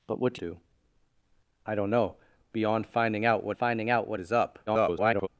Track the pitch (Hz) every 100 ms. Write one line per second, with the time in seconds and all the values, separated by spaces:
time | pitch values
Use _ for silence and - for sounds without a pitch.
0 | - 110 123 - 85 87 _ _ _ _
1 | _ _ _ _ _ _ - 104 101 117
2 | 110 - _ _ _ 113 107 110 104 120
3 | 113 104 113 110 104 101 120 113 110 120
4 | 101 104 90 117 101 - - 110 95 85
5 | 107 101 95